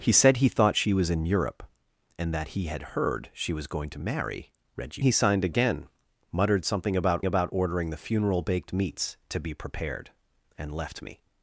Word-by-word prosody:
He 115 - +3
said 135 +5 +9
he 130 +1 +5
thought 105 -3 +4
she 105 - +3
was 90 -3 +2
in 80 -1 -1
Europe, 95 0 0 0.6
and 85 -1 -3
that 80 -1 -3
he 95 -2 -4
had 75 -2 -6
heard - - -3
she 85 - -3
was 75 -3 -6
going 75 +1 -6
to - - -11
marry - - -5 0.3
Reggie 80 - -7
He 130 -2 +4
signed 100 -3 +4
again, 120 +6 +1 0.5
muttered 100 0 +2
something 100 -1 0
about 90 -2 +2
about 95 -2 +1
ordering 90 -3 -1
the 80 - -6
funeral 100 -1 0
baked 90 -3 -3
meats 95 -2 -2
to - - -3
be 80 0 -6
prepared - - -7 0.4
and 75 0 -9
left 80 0 -7
me. - - -13
90 Hz, 195 wpm, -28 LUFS, 80-100 Hz, 0.6 s, said